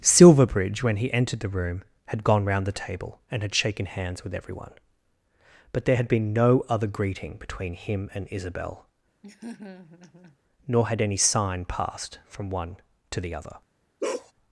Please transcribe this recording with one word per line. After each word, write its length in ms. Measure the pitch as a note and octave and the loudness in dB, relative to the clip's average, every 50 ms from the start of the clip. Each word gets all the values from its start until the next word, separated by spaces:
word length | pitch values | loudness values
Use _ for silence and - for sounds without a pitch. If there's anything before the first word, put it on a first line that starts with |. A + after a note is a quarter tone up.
| - | 2
Silverbridge 760 | - - - F3 F3 D#3 C3+ C3 - - G#2 F#2 G2 G#2 - | 4 10 12 12 12 12 10 6 4 2 -2 -2 -2 -4 -2
when 160 | - A#2 G#2+ | -2 -2 -2
he 160 | G2 A#2+ B2 - | -2 -2 -2 0
entered 280 | A#2+ B2 - - A2+ | 0 0 -2 -4 -6
the 80 | - G2 | -6 -6
room 340 | G2 F#2 F2 F2 F2 F2+ - _ _ _ _ | -4 -4 -4 -4 -6 -8 -10 _ _ _ _
had 180 | - - A2 G#2 | -8 -8 -2 2
gone 200 | - G#2+ G#2 G2 | 2 2 2 2
round 220 | G2+ G2 G2 F#2+ | 0 -2 -2 -2
the 60 | G2+ | -4
table 480 | - - - - F#2 F#2 - - - _ _ _ | -6 -8 -10 -10 -10 -10 -10 -14 -14 _ _ _
and 140 | - A2 G#2 | -8 -6 -6
had 100 | G2+ - | -2 -4
shaken 320 | - - A2 G2+ - G2+ | -2 -2 -2 -4 -4 -8
hands 380 | - - G2 F#2 F2+ F#2 - - | -8 -6 -8 -6 -6 -8 -10 -10
with 100 | F#2+ F2+ | -10 -10
everyone. 400 | F2 - - - - - - - - _ _ _ _ _ _ _ _ _ _ _ _ _ _ - - _ _ - | -10 -10 -10 -14 -14 -14 -16 -20 -20 _ _ _ _ _ _ _ _ _ _ _ _ _ _ -20 -20 _ _ -6
But 120 | B2+ - | -2 2
there 120 | - C3 | 2 2
had 140 | A2+ B2 | 2 2
been 260 | A#2 B2 A2+ A2 G#2+ G#2 | 2 2 2 2 0 2
no 300 | A2+ A#2+ B2 B2+ C3 - - | 4 6 6 6 4 2 -2
other 160 | A#2 G#2+ A#2 | -2 -2 -2
greeting 520 | G#2 G#2 - G#2 F#2+ F#2 - - D2+ - | -4 -2 -2 -4 -4 -4 -6 -10 -12 -12
between 360 | - - - - - G2 F2 F2 | -12 -12 -12 -10 -8 -8 -8 -8
him 380 | - - - G#2+ F#2+ G2 G2+ - | -8 -6 -4 -4 -4 -4 -6 -8
and 140 | G2+ F#2 - | -10 -8 -8
Isabel, 560 | A2 G2 F2+ F2+ F#2 - E2 E2+ F2+ - - _ _ _ _ _ _ _ - G3+ - _ A3+ A#3 A3+ - G#3+ G3 F#3 F3+ F#3 D#3 E3+ F3 F3 E3 _ E3+ F#3 E3+ _ _ _ _ _ _ _ | -8 -8 -8 -8 -8 -8 -8 -8 -10 -14 -20 _ _ _ _ _ _ _ -20 -20 -20 _ -16 -16 -16 -16 -16 -18 -18 -20 -20 -20 -20 -20 -20 -20 _ -20 -20 -20 _ _ _ _ _ _ _
nor 200 | - A#2+ A#2 A2+ | 0 2 2 2
had 140 | G#2+ A#2 A2 | 2 0 -2
any 160 | A2 G#2 G2 | 0 -2 0
sign 480 | G2 - - - A#2 G#2 F#2+ F#2 F2+ F2+ | 0 0 2 2 0 0 0 -2 -6 -6
passed 540 | - - - F2+ - - - - - - - _ | -8 -6 -6 -6 -6 -6 -10 -14 -14 -16 -20 _
from 240 | _ - - G#2 F#2+ | _ -12 -10 -8 -6
one 240 | F#2 F2+ E2+ F2 F#2 - _ _ _ _ _ _ | -6 -6 -6 -8 -12 -18 _ _ _ _ _ _
to 100 | - G#2+ | -8 -8
the 140 | F2+ E2+ E2 | -6 -6 -8
other. 220 | D2 - - - - _ _ _ _ _ _ _ _ - - - - - _ _ _ _ _ | -10 -12 -14 -18 -20 _ _ _ _ _ _ _ _ -6 -6 -6 -8 -10 _ _ _ _ _